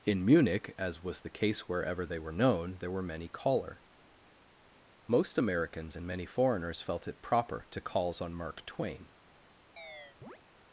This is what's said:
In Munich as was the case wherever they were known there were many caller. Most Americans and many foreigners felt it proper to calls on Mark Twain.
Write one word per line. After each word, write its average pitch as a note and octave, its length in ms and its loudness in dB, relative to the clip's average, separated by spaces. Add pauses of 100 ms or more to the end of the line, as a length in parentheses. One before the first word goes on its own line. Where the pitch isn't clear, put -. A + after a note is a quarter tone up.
In F#2+ 220 2
Munich A#2 520 6
as F2 260 -4
was F2+ 180 -4
the - 80 -10
case - 400 0
wherever F2 360 0
they E2+ 120 -4
were D#2+ 140 -6
known F2+ 480 2
there F2+ 100 -4
were F#2 140 -2
many E2 240 -6
caller. - 560 -2 (1200)
Most C3+ 300 4
Americans E2+ 600 -2
and E2+ 120 -6
many F2+ 180 -4
foreigners F#2 560 2
felt - 260 -4
it - 140 -10
proper - 500 0
to - 100 -6
calls F2+ 400 0
on E2+ 120 -4
Mark E2+ 320 -8
Twain. - 460 -8 (1600)